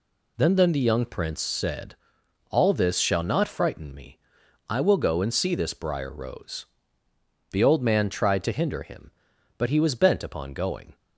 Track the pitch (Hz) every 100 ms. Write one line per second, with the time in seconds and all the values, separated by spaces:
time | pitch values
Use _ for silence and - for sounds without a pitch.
0 | _ _ _ - 147 190 180 151 120 113
1 | 120 - 80 78 - - 90 71 - -
2 | _ _ _ _ _ 113 175 143 90 -
3 | - 87 85 143 202 - 170 - 76 67
4 | - - _ _ _ _ - 113 175 190
5 | 92 82 107 113 185 147 80 - 78 69
6 | 67 71 65 - - - - _ _ _
7 | _ _ _ _ _ 95 123 156 120 107
8 | 101 - 107 98 104 117 160 71 - -
9 | - _ _ _ _ _ 120 151 160 120
10 | 185 127 78 76 69 69 92 58 - -
11 | _